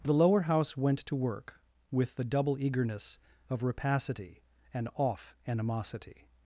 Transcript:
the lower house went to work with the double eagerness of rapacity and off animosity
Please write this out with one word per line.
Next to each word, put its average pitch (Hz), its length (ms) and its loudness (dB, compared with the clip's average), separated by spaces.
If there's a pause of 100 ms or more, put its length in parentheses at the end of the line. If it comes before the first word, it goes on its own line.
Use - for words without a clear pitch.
the 143 100 2
lower 180 280 6
house 160 340 2
went 139 300 2
to - 100 -4
work 127 440 -4 (320)
with 127 240 0
the 131 80 -4
double 139 340 0
eagerness 127 640 -2 (320)
of 120 100 -2
rapacity 127 800 -2 (320)
and 120 220 -4
off 127 400 -4 (120)
animosity 113 800 -4 (200)